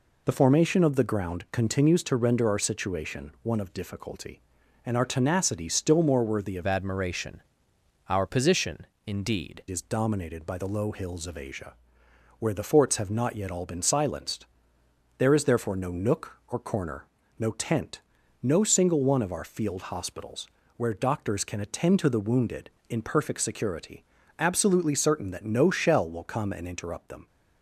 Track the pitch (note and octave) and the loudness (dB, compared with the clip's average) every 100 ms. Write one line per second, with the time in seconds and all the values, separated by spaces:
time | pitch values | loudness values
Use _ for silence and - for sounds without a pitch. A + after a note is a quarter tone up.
0 | _ _ - - C3+ D3 E3+ G3 E3 C#3 | _ _ -4 4 6 6 4 4 4 4
1 | A#2 G#2+ F2 F2 - - A2 - D3+ E3+ | 0 0 -2 -6 -4 -2 0 4 4 4
2 | - B2+ A#2+ A#2+ A2+ G#2 - G#2+ G#2 E2+ | 2 0 2 2 2 2 -2 -2 -4 -4
3 | D2+ - C#2+ - A2+ A2+ G2 - E2+ - | -6 -10 -12 -8 -4 -4 -4 -8 -10 -12
4 | - - - - _ _ _ _ B2 A#2+ | -12 -12 -14 -16 _ _ _ _ -2 0
5 | B2+ - C3 F#3 - G2 E2 - - D#3 | 0 2 2 2 0 -4 -4 -2 4 4
6 | D#3+ C3 A2 G#2+ G2+ F#2 F#2 F#2+ F#2+ F#2+ | 4 2 2 -2 -4 -4 0 0 -2 -4
7 | F#2 - - - _ _ _ _ _ _ | -4 -4 -10 -14 _ _ _ _ _ _
8 | - F#2+ F#2+ C3 C#3 F#3 - - - _ | -2 0 0 0 2 2 -2 -8 -18 _
9 | - G2+ G2 G2+ C2 - - F2 _ A2+ | -8 -6 -2 -2 -4 -14 -10 -10 _ -2
10 | A2 G2+ E2 E2 D#2+ F2+ F#2+ G#2 G#2+ - | 0 -2 -6 -10 -8 -6 -4 -4 -4 -6
11 | F2+ F2 D#2+ D#2 C2+ - - _ _ _ | -8 -8 -10 -10 -12 -12 -16 _ _ _
12 | _ _ _ _ A2 G2 G2+ D3+ C3+ - | _ _ _ _ -4 -4 4 6 6 0
13 | G2 A2 A#2+ G#2+ F#2+ F2 F2+ F2+ - D3 | -2 -2 -2 -4 -6 -6 -8 -2 0 2
14 | D3 C#2+ C#2 - - _ _ _ _ _ | 0 -4 -8 -12 -14 _ _ _ _ _
15 | _ _ C3 D3 C#3+ B2 - F#2+ F#2 F2+ | _ _ 4 6 4 2 2 -4 -4 -2
16 | G#2 E3 - - _ B2 - G#2+ E2+ C2+ | 0 0 -2 -20 _ -8 -4 -4 -4 -8
17 | - _ _ _ A2+ - - D3+ - - | -14 _ _ _ -4 -4 -2 -2 -2 -14
18 | _ _ _ _ B2 E3 G#3+ - F3+ D#3+ | _ _ _ _ 2 2 4 4 4 4
19 | C3+ C3+ G2 E2 D#2+ - G#2 F#2 - F2+ | 2 2 0 -6 -10 -6 -4 -4 -8 -8
20 | - - - - - _ _ - A#2 G#2+ | -8 -12 -14 -14 -18 _ _ -6 -4 0
21 | C3 D3 - G2+ - G#2+ G#2 - E3+ G3 | 0 0 -2 -4 -4 -6 -6 0 2 4
22 | D3 A#2 G#2 B2 G#2+ C#2 - _ _ A#2 | 4 2 2 2 2 -4 -12 _ _ -6
23 | - D3+ - - - - A2 D#2+ - - | 0 -2 -2 -6 -6 -4 -4 -4 -12 -20
24 | _ _ _ - E3 F#3 G#3 F3+ D#3+ C#3 | _ _ _ -2 -2 2 4 4 2 2
25 | D#3 D#3 F#2+ - A2 A2+ E3+ - - C#3+ | 2 2 -2 -8 -2 4 4 4 4 4
26 | E2 E2+ - A#2 G#2 F2+ F2 F2 E2+ E2 | 2 -6 -6 -4 -4 -4 -8 -8 -8 -10
27 | _ - - _ _ _ | _ -20 -20 _ _ _